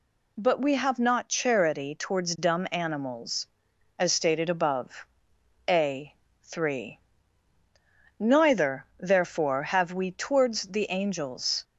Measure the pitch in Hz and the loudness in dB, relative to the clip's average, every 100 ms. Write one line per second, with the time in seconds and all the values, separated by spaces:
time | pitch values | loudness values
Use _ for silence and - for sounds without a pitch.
0 | _ _ _ - 226 - 285 269 269 247 | _ _ _ -2 0 2 0 0 0 0
1 | 240 247 - - 254 226 165 143 139 156 | 0 0 -2 -4 2 4 2 0 -6 -8
2 | - 190 175 170 170 170 185 175 165 147 | -4 -2 -2 -2 0 0 -2 -4 -4 -4
3 | 135 120 117 - - _ _ _ _ - | -6 -10 -8 -8 -8 _ _ _ _ -2
4 | 180 - 170 160 165 170 160 131 117 - | 0 2 0 0 0 0 0 0 -4 -16
5 | - _ _ _ _ _ - 175 147 135 | -20 _ _ _ _ _ 0 2 2 -4
6 | 147 _ _ _ - - 156 135 98 - | -12 _ _ _ -12 -2 -2 -2 -8 -16
7 | _ _ _ _ _ _ _ _ _ _ | _ _ _ _ _ _ _ _ _ _
8 | _ _ 214 285 320 220 143 135 - _ | _ _ 4 6 6 4 0 -2 -12 _
9 | 180 190 170 - 147 135 151 190 170 185 | 2 2 2 0 0 0 0 0 0 -2
10 | 185 - - 277 254 214 190 196 196 185 | -4 -6 0 2 2 0 -6 -4 -2 -2
11 | 202 170 139 123 - - - | -2 -4 -6 -6 -4 -4 -6